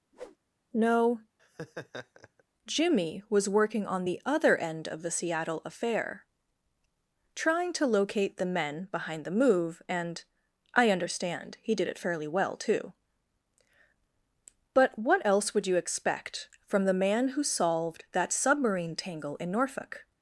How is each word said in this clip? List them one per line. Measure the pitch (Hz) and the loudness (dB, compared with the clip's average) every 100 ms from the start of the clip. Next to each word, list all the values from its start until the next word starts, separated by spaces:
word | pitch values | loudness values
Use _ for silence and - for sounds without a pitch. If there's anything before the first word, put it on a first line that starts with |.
| _ _ - _ _ _ _ | _ _ -18 _ _ _ _
No, | 233 226 233 233 240 _ _ _ - 160 - 135 123 - - - _ _ _ - | 0 4 4 2 0 _ _ _ -16 -12 -12 -12 -14 -14 -20 -20 _ _ _ -6
Jimmy | - 339 262 165 190 - | 0 2 2 0 -6 0
was | 202 196 | 0 2
working | 202 214 226 196 | 2 2 0 -2
on | 185 | -2
the | 180 - - | -2 -4 -2
other | 311 277 180 | 2 4 4
end | 165 160 156 | 0 -6 -8
of | 160 | -8
the | 165 | -6
Seattle | - 175 160 165 160 | -4 -4 -4 -4 -6
affair. | - - 233 208 - 196 _ _ _ _ _ _ _ _ _ _ _ - | -8 -6 -2 -2 -4 -8 _ _ _ _ _ _ _ _ _ _ _ -2
Trying | 320 330 359 | 0 2 -2
to | 320 285 | 0 2
locate | 214 196 214 196 - | 2 2 0 -2 -2
the | 180 | -2
men | 180 147 151 190 | -2 -4 -6 -8
behind | 170 - 160 | -8 -6 -8
the | 147 | -2
move | 196 269 180 165 165 - | 2 4 4 0 -8 -6
and | 180 170 165 - _ _ _ _ | -4 -4 -8 -14 _ _ _ _
I | - 233 | 2 4
understand | 185 175 - 180 160 - - | 2 -2 -4 -4 -6 -10 -10
he | - | -4
did | 208 175 | 0 0
it | - | -2
fairly | 185 170 151 | -4 -4 -2
well, | 175 165 - | 0 0 -2
too. | - 190 - _ _ _ _ _ _ _ _ _ _ _ _ _ _ _ - _ _ | 0 0 -2 _ _ _ _ _ _ _ _ _ _ _ _ _ _ _ -20 _ _
But | 269 262 - | 4 4 2
what | 233 370 | 2 2
else | 214 196 208 | 4 2 2
would | 214 185 | -2 2
you | 180 | 0
expect | - - - - - - - - _ | 0 -4 -2 -4 -8 -14 -14 -20 _
from | 202 | 2
the | 190 | 2
man | 185 190 220 262 | 2 2 2 0
who | 277 | -2
solved | 285 - 170 165 165 - - | -2 0 0 2 -2 -8 -6
that | 185 170 | -2 -2
submarine | - 262 294 240 185 165 | 0 2 2 2 0 -4
tangle | 160 196 160 147 - | -6 -8 -8 -8 -6
in | 175 | -2
Norfolk?" | 202 262 - - - - _ | 0 -2 -4 -10 -14 -16 _